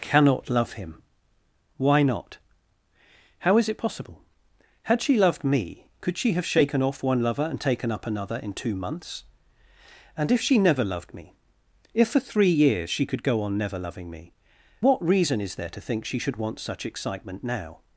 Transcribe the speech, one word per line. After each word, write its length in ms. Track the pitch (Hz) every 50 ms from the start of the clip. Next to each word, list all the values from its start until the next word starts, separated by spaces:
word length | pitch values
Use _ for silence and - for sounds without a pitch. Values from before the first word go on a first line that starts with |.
"Cannot 480 | - - - 147 147 143 131 - - -
love 240 | 120 120 117 - -
him! 300 | - 92 80 80 - _ _ _ _ _ _ _ _ _ _ _ _ _ _ _
why 240 | - 135 143 143 147
not?" 380 | 143 135 117 85 - _ - - _ _ _ _ _ _ _ _ _ _ _ _ _ _ _ _ _ _ _
"How 200 | _ - 180 202
is 120 | 233 220 -
it 80 | 214
possible? 460 | - - 226 - - - - - - _ _ _ _ _ _ _ _ _ _ _ _ _
Had 140 | - 226 -
she 160 | - - 269
loved 280 | 220 196 175 156 - -
me, 420 | 139 139 127 92 82 - - - _ _ _
could 160 | - 185 175
she 140 | - - 233
have 140 | 170 175 175
shaken 360 | - - - 143 139 - 135
off 220 | 131 135 139 - -
one 180 | 131 131 123
lover 240 | 117 117 117 139 151
and 160 | 165 139 117
taken 300 | - 139 127 - - 117
up 160 | 110 - -
another 300 | 113 107 104 101 95 113
in 160 | 127 - 104 98
two 220 | - - 117 104
months? 500 | 95 90 95 147 175 - - - - - - _ _ _ _ _ _ _ _ _ _ - - - - _ _ _
And 140 | - 151 143
if 100 | 247 233
she 160 | - - 277
never 260 | 214 196 180 147 127 113
loved 300 | 98 90 87 - - -
me; 220 | 87 82 - _ _ _ _ _ _ _ _ _ _ _ _ _
if 160 | 220 233 -
for 100 | - 269
three 300 | - - - 214 202 185
years 400 | 170 147 151 139 107 90 82 82
she 160 | - - -
could 160 | - - 120
go 220 | - 139 120 110 104
on, 160 | 101 101 104
never 180 | 107 98 98
loving 320 | 92 90 87 - 92 87 87
me 240 | 82 80 80 82 _ _ _ _ _ _ _ _ _ _
what 200 | 208 262 262 -
reason 380 | - 160 196 196 175 - 135 107
is 140 | 101 95 -
there 160 | - 87 85
to 100 | - -
think 240 | - - 120 110 110
she 140 | - -
should 180 | 120 - - 113
want 240 | 107 107 110 110 -
such 240 | - - 98 - -
excitement 600 | 117 - - - 120 98 98 - 104 92 101 -
now?" 360 | 123 123 110 85 78 92 - _ _ _